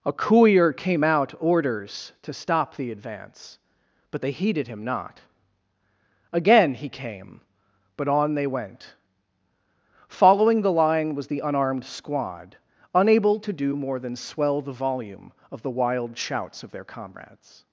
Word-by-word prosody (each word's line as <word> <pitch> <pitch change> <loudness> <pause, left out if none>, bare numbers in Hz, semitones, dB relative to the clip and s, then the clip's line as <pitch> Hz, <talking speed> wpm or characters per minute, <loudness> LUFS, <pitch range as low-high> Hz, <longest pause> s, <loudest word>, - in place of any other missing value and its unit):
A 140 - 0
courier 200 -2 +6
came 170 +1 -1
out 150 -3 +2
orders 140 -12 -2
to - - -10
stop 160 -4 -2
the 130 -5 -7
advance, 105 -2 -14 0.5
but - - -7
they 135 - -3
heeded 160 - -2
him 110 -3 -12
not. 130 +2 -7 1.1
Again 170 - +5
he 145 - -9
came, 110 -9 -13 0.6
but 145 - -4
on 150 +1 +1
they 145 -1 -1
went. 125 -7 -9 1.1
Following 215 +4 +5
the 200 -2 +2
line 160 -2 +1
was 140 -1 -7
the 145 -1 -5
unarmed 135 -3 -2
squad, 130 -8 -8 0.4
unable 210 +2 +4
to 210 0 -6
do 140 -6 -3
more 135 -2 -5
than 125 -1 -8
swell 145 +3 -3
the 140 0 -10
volume 130 -6 -7 0.2
of - - -13
the - - -4
wild 125 -2 -3
shouts - - -6
of - - -16
their - - -13
comrades. - - -18
145 Hz, 145 wpm, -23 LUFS, 130-170 Hz, 1.1 s, courier